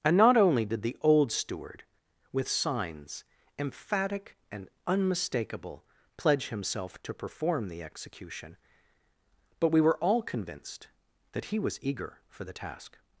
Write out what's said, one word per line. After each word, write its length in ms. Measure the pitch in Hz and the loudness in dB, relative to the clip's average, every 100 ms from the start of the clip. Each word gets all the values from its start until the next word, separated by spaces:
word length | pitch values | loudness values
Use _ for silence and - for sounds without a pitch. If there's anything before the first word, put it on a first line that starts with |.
And 140 | 147 180 | 4 6
not 200 | 226 247 | 8 8
only 280 | 190 127 | 6 4
did 160 | 107 110 | 2 -2
the 160 | 113 - | -2 2
old 300 | 151 156 135 | 6 6 4
steward, 520 | - - 85 71 - - _ _ _ _ | 0 -6 -8 -8 -14 -20 _ _ _ _
with 160 | 131 127 | -6 -2
signs 760 | - 160 127 87 78 73 - _ _ _ - | -2 -2 -2 -4 -8 -14 -16 _ _ _ -6
emphatic 800 | 143 - - 196 196 202 - _ _ | -6 -6 -4 -2 -2 -6 -8 _ _
and 160 | 107 98 _ - | -12 -12 _ 0
unmistakable, 960 | 196 190 180 - 120 113 104 90 73 _ _ _ - | 2 2 0 -2 -2 -2 -8 -10 -12 _ _ _ 0
pledge 320 | 165 143 - | 2 2 0
himself 520 | 110 92 - 92 - | -6 -4 -6 -6 -10
to 100 | - | -12
perform 540 | 107 - - 160 151 101 | -8 -10 -4 -2 -2 -4
the 160 | 85 | -8
execution, 760 | 80 - - - 87 - 82 87 _ _ _ _ _ _ _ _ _ _ | -10 -12 -16 -14 -12 -12 -14 -20 _ _ _ _ _ _ _ _ _ _
but 120 | 165 | 2
we 100 | 160 | 6
were 160 | 156 160 | 4 4
all 240 | 175 240 | 2 0
convinced 640 | 226 117 87 73 - - - _ _ _ _ | 0 -6 -6 -10 -14 -16 -20 _ _ _ _
that 120 | 117 | -8
he 140 | - 214 | -4 -2
was 200 | 135 - | -2 -2
eager 380 | 135 120 82 - _ | -6 -4 -8 -12 _
for 140 | - | -14
the 100 | 92 | -12
task. 440 | - 87 71 - - _ _ | -10 -10 -10 -16 -20 _ _